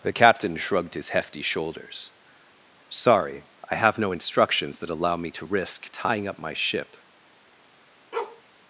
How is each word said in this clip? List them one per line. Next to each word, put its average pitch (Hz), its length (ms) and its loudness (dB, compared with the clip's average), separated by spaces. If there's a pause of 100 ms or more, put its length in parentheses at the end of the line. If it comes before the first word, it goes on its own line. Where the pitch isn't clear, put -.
The 101 100 -2
captain 110 440 6
shrugged 87 380 -2
his 76 140 -6
hefty 80 340 -2
shoulders. - 680 -6 (800)
"Sorry, 78 560 2 (240)
I - 60 0
have 110 240 2
no 104 120 0
instructions 85 680 0
that 82 100 -8
allow 85 260 0
me 85 180 -8
to - 120 -12
risk 87 480 -4
tying 107 340 -4
up 98 140 -8
my 78 140 -8
ship. - 420 -4 (1700)